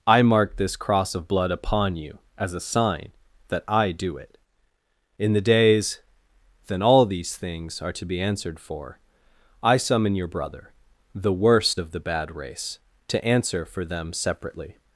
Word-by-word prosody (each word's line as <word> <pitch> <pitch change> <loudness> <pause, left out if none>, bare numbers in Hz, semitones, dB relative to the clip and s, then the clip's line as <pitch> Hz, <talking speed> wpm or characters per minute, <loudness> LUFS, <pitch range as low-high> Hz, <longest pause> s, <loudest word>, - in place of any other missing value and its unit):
I 110 +2 +9
mark 110 -4 +4
this 95 -2 -2
cross 95 -2 0
of 90 -3 -7
blood 90 -2 0
upon 100 +1 -1
you, 75 -3 -12 0.2
as 95 -2 -4
a 90 - -6
sign 115 0 -1 0.4
that - - -3
I 105 -2 +2
do 90 +2 -6
it. - - -19 0.8
In 105 +1 +1
the 105 - +3
days 110 -1 +5 0.7
then 95 +1 -3
all 130 +2 +8
these 90 -4 -5
things 85 -2 -9
are 90 - -5
to 90 - -9
be 90 0 -4
answered 95 -5 -4
for, - - -12 0.6
I 120 +2 +6
summon 115 -5 +1
your 90 -2 -3
brother, - - -9 0.4
the 100 0 -1
worst 110 0 +4
of 80 -3 -6
the - - -7
bad - - -5
race, - - -8 0.3
to - - -2
answer 115 -8 +1
for 90 +2 -8
them 85 0 -7
separately. - - -6
95 Hz, 170 wpm, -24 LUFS, 90-110 Hz, 0.8 s, I